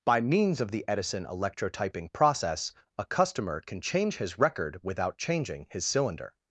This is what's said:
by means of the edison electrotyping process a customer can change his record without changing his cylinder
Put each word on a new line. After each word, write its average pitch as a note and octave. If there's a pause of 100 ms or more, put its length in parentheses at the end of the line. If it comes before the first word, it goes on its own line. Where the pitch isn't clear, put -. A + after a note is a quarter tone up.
by A#2+
means E3+
of G#2+
the A2
edison G2
electrotyping F#2+
process A2+ (240)
a G#2
customer G2+
can F#2
change G3+
his F#2+
record F#2
without F#2
changing C3
his -
cylinder A#2 (160)